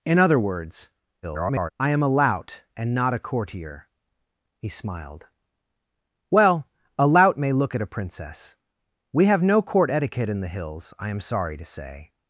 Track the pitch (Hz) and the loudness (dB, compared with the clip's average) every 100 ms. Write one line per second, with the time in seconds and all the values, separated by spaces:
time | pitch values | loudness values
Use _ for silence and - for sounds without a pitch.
0 | - 175 185 143 101 90 80 - - _ | 4 4 6 4 2 -4 -8 -14 -20 _
1 | _ _ 87 76 - 135 85 _ 139 147 | _ _ -10 -6 -2 -2 -4 _ 0 2
2 | 143 135 139 92 - - _ - 117 123 | 2 2 2 0 -8 -20 _ -6 -4 0
3 | 127 123 - 127 101 95 78 73 _ _ | 0 -2 -4 -6 -4 -8 -12 -14 _ _
4 | _ _ _ _ _ _ 107 - 104 87 | _ _ _ _ _ _ -10 -8 -8 -10
5 | 71 76 - _ _ _ _ _ _ _ | -12 -16 -20 _ _ _ _ _ _ _
6 | _ _ _ 208 202 175 - _ _ - | _ _ _ 4 6 2 -4 _ _ 2
7 | 143 165 190 - 143 135 139 117 107 - | 4 8 6 4 0 0 0 -2 -4 -6
8 | 92 - 78 - - _ _ _ _ _ | -8 -10 -12 -14 -16 _ _ _ _ _
9 | _ 139 196 196 190 214 208 196 165 151 | _ 2 4 4 4 2 2 2 2 0
10 | 143 - 107 101 92 95 80 80 - - | -2 -2 -2 -2 -4 -6 -8 -10 -14 -10
11 | 104 101 - 110 85 76 82 - 67 69 | -8 -6 -4 -4 -4 -8 -12 -12 -12 -16
12 | 76 _ | -20 _